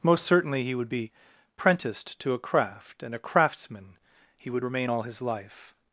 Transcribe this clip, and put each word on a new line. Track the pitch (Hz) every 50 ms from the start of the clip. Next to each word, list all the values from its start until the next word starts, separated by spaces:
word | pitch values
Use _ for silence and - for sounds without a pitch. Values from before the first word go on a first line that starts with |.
| -
Most | 165 170 165 -
certainly, | - 175 180 170 151 139 135 123
he | 127 127
would | 123 120 117
be | 127 123 113 110 _ _ _ _ _ _ _ _ _
prenticed | - - 185 180 - - 120 104 - - - - _
to | - 135 127
a | 117
craft | - - - 156 113 98 101 113 - - - _ -
and | 120 117
a | 113
craftsman | - - - 175 160 147 - - - - 120 101 95 98 95 _ _ _ _ _ _ _ _
he | _ - 131
would | 120 123
remain | 123 123 127 131 127
all | 123 120 117 110
his | 120 117 -
life. | 127 120 113 104 98 104 - - - - _ _ _ _